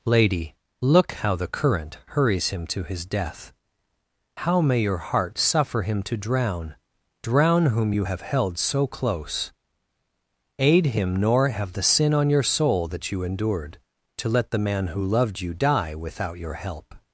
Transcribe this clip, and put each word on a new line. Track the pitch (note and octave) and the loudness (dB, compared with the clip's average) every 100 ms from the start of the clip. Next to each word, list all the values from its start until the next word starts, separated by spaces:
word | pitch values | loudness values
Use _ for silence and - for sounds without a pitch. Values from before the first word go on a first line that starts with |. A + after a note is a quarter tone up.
Lady, | - A#2 G#2+ F2+ D#2+ _ _ _ | 4 4 4 2 -4 _ _ _
look | B2+ E3+ F3+ | 4 4 4
how | - G#2+ | -2 -2
the | F2+ | -2
current | F2 - C#3+ F2+ D#2 - - | -2 0 0 0 -4 -14 -6
hurries | D3 C3 F#2+ - | 0 0 0 -2
him | F2+ D#2+ | -4 -6
to | G2+ | -6
his | E2+ F2+ | -6 -8
death. | F2 G#2 E2+ - - _ _ _ _ _ _ _ _ - | -4 -4 -4 -8 -20 _ _ _ _ _ _ _ _ -6
How | E3+ F3+ | 0 2
may | D3+ B2 | 2 2
your | G#2 F#2 - | 2 -2 0
heart | A#2 F#2 - | 0 0 -2
suffer | - D#3+ C#3+ A#2 | 0 0 0 -2
him | F#2 G#2 | 0 -2
to | - A2+ | -2 -4
drown | G#2 B2+ A#2 F2 D#2+ - _ _ _ _ | -2 0 0 -2 -6 -12 _ _ _ _
drown | - B2+ D#3+ E3+ D#3 | 0 4 6 4 4
whom | A2+ G#2+ | 4 2
you | G#2 | 0
have | F#2 F#2 | 0 -4
held | - C#3 G2 F2 | -2 0 0 -2
so | - C#3 C#3 | -2 0 -2
close! | - B2+ E2+ C#2+ - - _ _ _ _ _ _ _ _ _ _ - | -2 -2 -2 -6 -8 -8 _ _ _ _ _ _ _ _ _ _ 0
Aid | C3+ F3 D#3+ | 4 4 4
him, | G#2+ F#2 | 0 0
nor | F#2+ G#2 B2 C3+ | 2 2 4 2
have | G#2 G2 | 0 -4
the | F#2 | -2
sin | - - D3+ | 0 2 2
on | D3+ C#3+ | 2 4
your | C#3+ | 2
soul | C3 - D3+ F#2+ E2+ | 2 0 2 2 -2
that | E2+ - | -6 -4
you | G2 | -4
endured | F2+ F#2+ A2 F#2 D2+ - _ _ _ - | -2 -2 -2 -2 -6 -14 _ _ _ -6
to | A#2 | 0
let | A#2+ A#2 | 0 0
the | G#2+ | -2
man | G#2 G2+ F#2 | 0 0 -2
who | F#2 | -2
loved | F#2+ A2+ A#2+ F2+ | 0 0 0 -2
you | F2 | -6
die | E2+ C#3 C3+ D#2+ | 0 0 0 -2
without | D#2 D#2+ - F#2 F2 | -6 -8 -6 -8 -6
your | E2 | -8
help." | D2+ G2 D2+ - - _ | -6 -8 -10 -12 -20 _